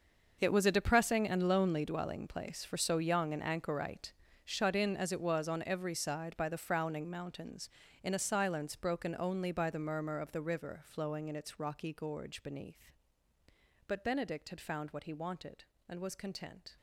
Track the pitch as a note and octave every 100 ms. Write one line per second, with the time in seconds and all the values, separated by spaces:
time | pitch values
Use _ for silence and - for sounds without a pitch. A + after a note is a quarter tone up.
0 | _ _ _ - F#3 G3+ G3 F#3+ - A#3
1 | A3+ A3+ G#3+ F#3 F3+ F#3+ F#3+ D#3 D3+ D#3+
2 | E3+ - - - - E3 - E3+ - E3
3 | E3 F3 D#3 D3+ - E3 - C#3+ - -
4 | - - - - - - G3 G3 G#3 G3
5 | F#3 F3+ E3+ D#3+ D#3 E3 - F#3 F3+ E3
6 | - D3 E3 - D#3+ E3 - E3+ D#3+ D3+
7 | E3 F3 F3+ - E3+ - - - - -
8 | F3+ F#3+ - G3+ G3 D#3+ D3+ - F3+ E3+
9 | E3+ E3 F3+ F#3+ F3+ F3 E3 D#3+ D#3 D#3
10 | D#3 D3+ D3+ D#3+ D#3 E3 D3 - - -
11 | D3+ D3+ D#3 D3+ - - D3 D3 D#3+ D3+
12 | D#3 D3+ C#3+ - C#3+ C#3 - - - _
13 | _ _ _ _ - _ _ _ - G3
14 | A#3 C#4 G#3+ D#3 - E3+ - D#3 D3+ D3
15 | - D3+ E3+ F3+ - - - _ - F3
16 | F#3+ - G3 F#3 F3+ F#3+ - -